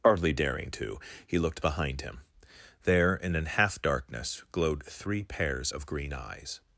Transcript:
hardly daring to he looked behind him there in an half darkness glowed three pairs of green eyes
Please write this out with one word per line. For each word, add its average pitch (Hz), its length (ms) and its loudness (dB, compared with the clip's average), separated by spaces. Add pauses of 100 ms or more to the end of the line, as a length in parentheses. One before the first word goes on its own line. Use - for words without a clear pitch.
hardly 87 300 6
daring 67 380 -2
to 53 280 -6 (280)
he 87 100 0
looked 82 240 0
behind 76 400 -2
him 57 200 -12 (640)
there 90 320 6
in 87 200 -2
an 80 100 2
half 98 360 2
darkness 62 680 -2
glowed 78 320 0
three 104 400 -6
pairs 71 480 -2
of 73 180 -8
green 71 260 -4
eyes 53 480 -10 (160)